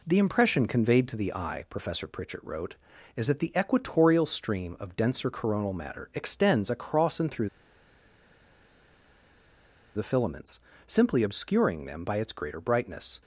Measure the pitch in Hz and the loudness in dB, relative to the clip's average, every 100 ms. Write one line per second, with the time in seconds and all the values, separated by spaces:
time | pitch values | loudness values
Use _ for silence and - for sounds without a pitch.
0 | - 190 202 - 233 - 104 123 110 123 | 2 4 4 4 4 4 2 2 6 4
1 | 123 110 98 - 82 - - - - 85 | 4 -4 -4 -4 -6 -8 -8 -8 -4 -6
2 | - - - - - 78 85 - _ - | -6 -10 -10 -10 -8 -6 -8 -10 _ -20
3 | - - 117 143 165 - 196 254 - - | -14 -4 0 0 0 -2 0 0 0 4
4 | 165 165 156 - - 98 87 85 98 90 | 6 6 2 -2 -2 -4 -4 -10 -8 0
5 | 113 131 127 - 113 104 101 92 71 - | 0 0 -4 -2 -2 0 -2 -4 -8 -12
6 | - - - - 202 131 98 - - 156 | -10 -6 -4 2 4 4 0 -4 -2 0
7 | 160 - 160 - 104 _ _ _ _ _ | 2 0 -4 -2 -6 _ _ _ _ _
8 | _ _ _ _ _ _ _ _ _ _ | _ _ _ _ _ _ _ _ _ _
9 | _ _ _ _ _ _ _ _ _ 104 | _ _ _ _ _ _ _ _ _ -6
10 | - 127 110 71 - - _ - - - | 0 0 0 -6 -12 -14 _ -20 0 2
11 | 233 131 104 - - 208 185 80 69 76 | 4 4 2 0 0 2 2 0 -8 -8
12 | 90 104 110 - 73 80 95 120 123 - | -4 -4 -4 -6 -8 -6 0 0 0 -8
13 | - - | -8 -8